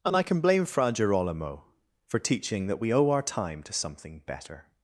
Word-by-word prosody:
And 185 - +1
I 185 - +5
can 185 -2 0
blame 185 +1 +5
Fra 130 -8 +1
Girolamo 90 -10 -1 0.4
for - - -1
teaching 100 -3 -2
that 100 - -4
we 115 0 0
owe 145 +2 +5
our 140 -1 +2
time 90 - -5
to - - -17
something 75 0 -6
better." - - -12
110 Hz, 200 wpm, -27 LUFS, -, 0.4 s, I